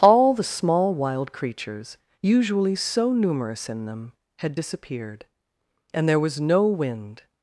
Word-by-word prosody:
All 240 +7 +9
the 215 -5 -2
small 180 +1 +1
wild 135 -1 -3
creatures, 110 -3 -9 0.3
usually 205 -3 +3
so 230 +5 +1
numerous 140 - -1
in 110 -1 -7
them, 115 +2 -11 0.3
had 155 -3 -5
disappeared, 130 - -8 0.7
and 160 0 0
there 155 -1 +4
was 155 -1 -2
no 175 +7 +4
wind. 120 - -4
155 Hz, 135 wpm, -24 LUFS, 120-195 Hz, 0.7 s, All